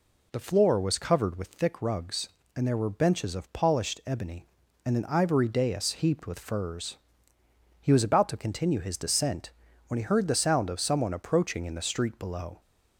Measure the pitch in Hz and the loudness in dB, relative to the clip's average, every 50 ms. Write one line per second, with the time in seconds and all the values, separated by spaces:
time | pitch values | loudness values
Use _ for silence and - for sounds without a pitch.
0 | _ _ _ _ _ _ - 120 - - 175 196 208 185 123 101 95 95 92 - | _ _ _ _ _ _ -10 -10 -6 2 4 6 6 6 6 4 2 0 -2 -2
1 | - - 170 156 113 92 87 90 90 - - - 170 165 - - 110 113 113 87 | 2 2 4 4 4 0 -2 -4 -10 -10 -4 -2 -2 -2 -2 -2 -2 -2 -2 -2
2 | 87 90 - - - - _ _ _ _ _ 127 127 127 120 113 110 107 101 _ | -4 -8 -8 -8 -8 -10 _ _ _ _ _ -2 0 0 0 0 0 -2 0 _
3 | 151 175 180 - - 95 85 92 87 _ - - 165 165 156 127 104 - - - | 2 2 2 2 -2 -6 -6 -6 -8 _ -4 0 2 2 4 2 0 -4 -8 -8
4 | _ - 135 113 104 85 87 87 - _ _ _ _ _ _ _ _ 123 120 120 | _ -6 -6 -4 -4 -8 -8 -12 -14 _ _ _ _ _ _ _ _ 0 0 0
5 | - - 139 170 185 170 160 135 123 113 113 123 127 123 92 87 - - - - | 0 0 0 0 2 4 4 2 2 2 2 0 0 0 -2 -2 -4 -6 -4 0
6 | - 165 151 - - - 87 - - - 110 104 95 85 82 87 - - - _ | 0 0 0 -2 -6 -10 -10 -10 -6 -6 -4 -4 -4 -4 -6 -8 -10 -12 -12 _
7 | _ _ _ _ _ _ _ _ _ _ _ _ _ _ _ _ _ 143 143 127 | _ _ _ _ _ _ _ _ _ _ _ _ _ _ _ _ _ 4 6 6
8 | 113 104 156 185 202 - - - - 110 104 - 160 180 156 104 85 98 90 - | 6 4 4 4 4 2 -2 -6 -4 -6 -4 -2 0 0 0 0 -2 -6 -8 -6
9 | - - - - 147 139 92 85 - - _ _ - - _ _ _ _ 127 117 | -4 -2 0 0 0 0 -2 -4 -8 -14 _ _ -20 -20 _ _ _ _ -6 -4
10 | 110 - 196 226 214 160 123 - - 160 160 139 104 90 87 - - - 147 147 | 0 2 2 2 2 2 0 0 2 2 2 2 2 -2 -4 -4 -2 0 0 0
11 | 127 98 87 - - - - 170 180 - - 85 85 85 82 82 - - - - | 0 -2 -4 -6 -4 0 2 2 2 0 -4 -6 -6 -6 -6 -6 -6 -4 -2 -2
12 | 123 117 - _ 98 92 87 87 87 85 92 - _ _ _ _ _ _ _ | -2 -2 -2 _ -8 -8 -6 -6 -8 -10 -12 -16 _ _ _ _ _ _ _